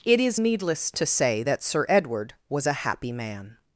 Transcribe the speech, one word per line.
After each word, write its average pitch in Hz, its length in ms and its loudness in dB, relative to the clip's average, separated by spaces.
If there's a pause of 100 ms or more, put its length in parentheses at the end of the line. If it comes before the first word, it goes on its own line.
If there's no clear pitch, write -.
It 233 160 6
is 247 200 2
needless 202 540 0
to - 140 -2
say 117 380 0
that 131 220 -2
Sir 151 260 -2
Edward 131 460 0 (140)
was 143 180 -2
a 143 60 2
happy 120 380 -4
man. 110 460 -10 (180)